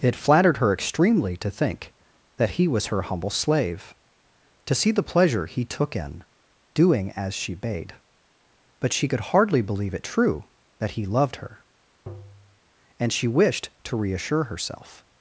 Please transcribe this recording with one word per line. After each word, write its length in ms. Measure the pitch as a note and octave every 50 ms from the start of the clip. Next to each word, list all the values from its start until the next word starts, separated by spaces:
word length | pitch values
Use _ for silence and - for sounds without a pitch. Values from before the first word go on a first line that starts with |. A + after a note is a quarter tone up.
It 140 | - B2 -
flattered 420 | - - - D3 E3 F#3+ F3+ C#3+
her 160 | A#2 B2+ G#2 F#2+
extremely 640 | - - - - - E3 G#3+ A#3 F#3+ A2+ F#2+ F2
to 140 | - - G2+
think 420 | - - D3+ A#2 F2 - - - _ _ _ _ _ _ _ _ _
that 140 | - A#2+ G2+
he 160 | - - F3+
was 200 | E3+ C3 G#2+ -
her 160 | - G#2+ G2 G2
humble 260 | - F3+ - - G2
slave, 640 | - - - D3+ D3+ D3+ A#2 F2 E2+ - - - - _ _ _ _ _ _ _ _ _ _ _ _ _ _
to 80 | - C#3
see 180 | - - G#3
the 120 | A3 G#3 -
pleasure 420 | - - F3 F#3 E3 B2 G2+ D#2+
he 180 | - - B2 B2
took 320 | - - - D3 C#3+ -
in 280 | G2 D2+ C#2+ D#2 F2+ - _ _ _ _ _ _ _ _ _ _
doing 380 | - E3 F#3 D3+ G#2 F#2+ G2+ -
as 180 | G2+ G2 F#2+ G2
she 200 | - - - F2
bade; 400 | F2+ - A#2 G#2 E2 - G2+ - - _ _ _ _ _ _ _ _ _ _ _ _ _ _ _ _
but 140 | - B2 -
she 140 | - -
could 220 | C3+ C#3 A#2 G#2 -
hardly 320 | - F#3 A3 G#3 E3+ B2+
believe 320 | G#2 F#2+ G#2 G2 G2+ G2 F2+
it 100 | - -
true 420 | - - A3+ B3 F#3+ F2 D2 - _ _ _ _ _ _ _
that 120 | A2 G#2
he 140 | - A#2 G#2
loved 300 | F#2+ G#2 B2+ C#3+ B2+ -
her, 280 | - - - - - _ _ _ _ _ _ _ _ _ - - - - - - - _ _ _ _ _ _ _ _ _ _ _ _
and 120 | A#2+ A#2
she 140 | - - -
wished 440 | A#2 A2+ D3+ G#3 F3 A#2 - - - _ _
to 140 | _ - B2+
reassure 480 | A2+ G#2+ G2 F#2+ F2+ - - D3 D#3+ D3+
herself. 600 | A2 E2+ - - - - - - - - - _ _ _ _